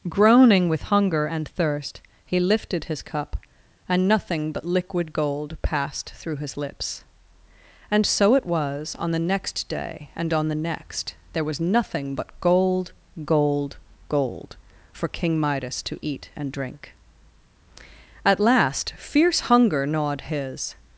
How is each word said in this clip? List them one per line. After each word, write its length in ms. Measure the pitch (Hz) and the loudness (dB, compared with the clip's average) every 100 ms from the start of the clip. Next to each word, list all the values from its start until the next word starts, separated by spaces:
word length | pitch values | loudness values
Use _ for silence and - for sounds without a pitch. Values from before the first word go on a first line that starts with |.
| 180 | -4
Groaning 580 | 190 214 247 254 190 175 | 4 6 8 8 6 4
with 160 | 156 | 0
hunger 440 | - 202 196 160 | 2 2 2 0
and 240 | 151 156 151 - | -2 -4 -6 -2
thirst, 440 | 160 147 139 - _ _ | -2 -2 -6 -14 _ _
he 140 | _ 180 | _ -2
lifted 460 | 180 214 - 170 | 2 0 0 -6
his 180 | - 156 | -4 -8
cup, 340 | - 151 143 - _ _ _ _ - | -6 -6 -4 -8 _ _ _ _ -2
and 180 | 180 185 | 2 4
nothing 460 | 214 - 160 156 | 2 0 -4 -2
but 120 | 147 | -4
liquid 480 | 170 180 - 180 160 | -2 -2 0 -4 -2
gold 440 | 151 151 143 151 - | -2 -2 -2 -8 -4
passed 520 | - 151 143 - - - | -2 -2 -4 -8 -12 -10
through 200 | 165 143 | -8 -6
his 200 | 143 - | -6 -6
lips. 460 | 143 - - - - _ _ _ _ _ - - - | -8 -8 -10 -10 -18 _ _ _ _ _ -20 -20 -2
And 160 | 214 208 | 0 2
so 300 | - 202 262 | 4 4 4
it 100 | 180 | 2
was 480 | 165 143 143 156 - | -2 -2 -4 -10 -6
on 140 | 170 | -2
the 80 | 165 | -2
next 500 | 170 196 - - - | 0 -2 -4 -10 -6
day, 420 | 147 143 - 151 | -6 -6 -10 -14
and 180 | - 165 | -6 -2
on 140 | 156 156 | 0 0
the 80 | |
next; 600 | 151 165 151 - - - - - | -2 -4 -6 -8 -10 -10 -14 -8
there 100 | 165 | -4
was 160 | 151 143 | -4 -2
nothing 560 | 170 226 - 156 139 | 2 2 0 -6 -4
but 240 | 139 - - | -6 -8 -2
gold, 540 | 175 180 185 185 180 - _ - | 2 4 4 0 -4 -12 _ -12
gold, 520 | 147 156 147 143 143 - - - - | 0 2 4 0 -2 -8 -20 -20 -2
gold, 460 | 147 131 90 - - - - - | 0 0 -4 -14 -18 -20 -20 -20
for 160 | - 165 | -8 -6
King 280 | - 170 160 | -2 0 0
Midas 460 | 147 139 123 - | 0 -2 -4 -8
to 160 | - - | -8 -6
eat 300 | 151 135 - - | -6 -6 -10 -8
and 160 | 143 | -6
drink. 420 | 139 127 147 - - _ _ _ _ _ _ _ - - - - - | -6 -8 -10 -18 -20 _ _ _ _ _ _ _ -20 -20 -20 -20 -2
At 140 | 196 196 | 2 4
last 540 | 208 254 135 139 - - | 4 4 2 -2 -8 -12
fierce 440 | - 285 349 - | 0 2 4 2
hunger 440 | - 240 233 147 | 4 6 6 2
gnawed 360 | 139 156 147 143 | 0 0 -2 -4
his 560 | 135 151 135 135 - - _ | -6 -6 -6 -8 -12 -12 _